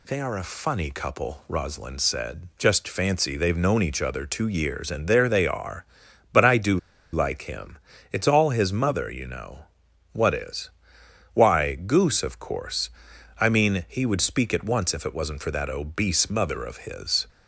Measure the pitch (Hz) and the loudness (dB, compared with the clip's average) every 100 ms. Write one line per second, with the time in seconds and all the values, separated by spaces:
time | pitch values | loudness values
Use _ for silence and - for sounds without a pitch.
0 | - 139 135 101 87 - 160 120 73 69 | -6 -4 -2 -4 -6 -6 -4 -2 -4 -6
1 | 69 - 62 69 - 80 71 69 62 67 | -8 -6 -8 -8 -6 -4 -4 -8 -10 -4
2 | - 64 58 78 87 _ 110 95 - - | -2 -2 -6 -10 -14 _ 2 2 -2 -2
3 | 95 92 - 69 85 85 92 113 85 71 | 0 0 -2 0 0 2 2 2 0 0
4 | 71 67 69 - 113 90 73 - 71 71 | -4 -4 -6 -4 -2 0 -2 -4 -8 -6
5 | 80 117 123 107 78 - - - - _ | 4 4 6 2 2 -2 -6 -12 -16 _
6 | - _ _ 113 120 123 104 92 _ _ | -20 _ _ 6 8 6 4 0 _ _
7 | _ 80 71 65 - 53 50 - _ - | _ -2 0 -2 -10 -12 -12 -18 _ -20
8 | - 104 139 147 156 117 95 104 139 123 | -8 0 4 4 4 2 2 2 0 0
9 | 55 62 65 62 50 69 - _ _ _ | -4 -8 -10 -10 -12 -16 -20 _ _ _
10 | _ 107 110 64 50 - - _ _ - | _ 2 2 2 -6 -12 -14 _ _ -20
11 | - - _ - 113 82 73 64 95 156 | -20 -20 _ 6 6 6 2 -4 0 2
12 | 180 - 65 - - 50 - - - - | 2 0 -4 -8 -8 -8 -6 -8 -8 -12
13 | - - - - 113 113 107 95 - - | -20 -20 -20 -2 2 4 4 2 -2 -4
14 | 127 98 - - 113 82 104 117 90 - | -2 0 0 0 0 0 0 0 0 -4
15 | - 73 76 73 - 71 69 69 76 78 | -6 -4 -4 -4 -4 -4 -4 -6 -6 -2
16 | 101 85 - 107 87 60 58 - - - | 0 0 0 0 0 -2 -8 -10 -12 -12
17 | 50 - - _ | -2 -2 -4 _